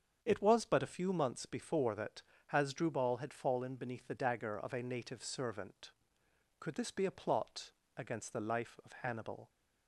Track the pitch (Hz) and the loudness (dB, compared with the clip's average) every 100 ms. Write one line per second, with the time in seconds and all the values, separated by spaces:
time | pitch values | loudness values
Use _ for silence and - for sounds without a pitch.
0 | _ _ - 202 202 233 - 139 127 - | _ _ 0 4 6 6 6 2 2 -2
1 | 180 180 135 - - 127 - 160 123 107 | 0 2 2 0 -8 -8 0 2 2 0
2 | 107 - - - - 151 143 131 165 143 | -4 -8 -20 -20 0 2 2 0 0 2
3 | 127 123 139 - 147 127 127 131 123 123 | 2 0 -4 -2 0 0 -2 -6 -6 -8
4 | - 120 131 120 113 104 123 127 123 123 | -8 0 2 2 -2 -2 -4 -4 -2 -4
5 | - 117 - - 123 104 95 - - _ | -6 -10 -8 -2 -2 -2 -8 -10 -20 _
6 | _ _ _ _ _ _ - 147 240 - | _ _ _ _ _ _ -6 -4 -4 0
7 | 190 - - 123 - - - _ _ - | 0 0 2 2 2 -8 -12 _ _ -10
8 | 120 113 - 123 107 117 117 - - - | -4 -4 -4 -4 0 0 0 -10 -18 -6
9 | 127 113 110 107 113 _ _ _ | -4 -4 -6 -10 -12 _ _ _